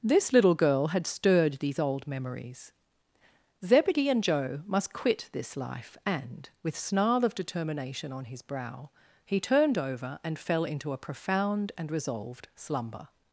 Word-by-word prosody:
This 300 - +4
little 195 -9 +8
girl 145 -3 +4
had 175 +1 -1
stirred 165 -9 +4
these 140 -1 -3
old 135 -2 -1
memories 125 -2 -8 0.9
Zebedee 285 - +5
and 240 -5 +3
Joe 145 -6 0
must 200 -1 -1
quit 450 +1 -1
this - - -8
life, - - -9
and, - - -5
with 160 -2 -4
snarl 225 +5 +2
of 230 - +1
determination 150 -6 -5
on 130 -1 -9
his 125 +1 -12
brow, 130 +1 -9 0.4
he 195 -1 0
turned 280 +4 +4
over 130 0 -5
and 160 -2 -5
fell 165 0 0
into 150 -2 -5
a - - -4
profound 195 +9 -2
and 160 -3 -7
resolved 125 -6 -6
slumber. 115 - -7
155 Hz, 155 wpm, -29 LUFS, 135-195 Hz, 0.9 s, little